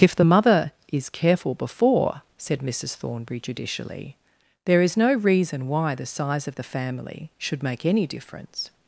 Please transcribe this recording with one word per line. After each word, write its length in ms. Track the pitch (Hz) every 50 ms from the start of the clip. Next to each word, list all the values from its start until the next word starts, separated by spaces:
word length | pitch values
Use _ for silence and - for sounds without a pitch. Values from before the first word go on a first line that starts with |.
"If 140 | 185 175 -
the 100 | - 170
mother 480 | 165 170 202 226 247 208 165 - 143 _ _ _
is 220 | _ - 143 127 -
careful 460 | - - - 165 180 175 - 135 127
before," 680 | - 120 117 - - 233 254 254 165 139 - - 143 _ _ _
said 260 | _ - - 156 131 135
Missus 320 | 131 117 - - 131 -
Thornbury 460 | - - 127 120 117 117 - 123 120
judicially, 720 | - - 120 - 123 123 - - 117 - - 95 98 139 - _ _ _ _ _ _ _ _ _ _
"there 180 | - 180 175
is 140 | 180 175 -
no 180 | 220 226 254 277
reason 540 | 233 208 196 190 185 180 - - 135 131
why 260 | 131 147 156 160 156 135
the 120 | 131 131
size 420 | - - - 147 139 143 147 -
of 80 | 147 135
the 80 | - -
family 720 | - - 135 127 127 127 127 - - - - 156 156 _
should 260 | _ - - 160 139 139
make 220 | 131 123 - -
any 220 | 160 196 226 185
difference. 640 | 139 - 117 - - - - - _ _ - - - _ _ _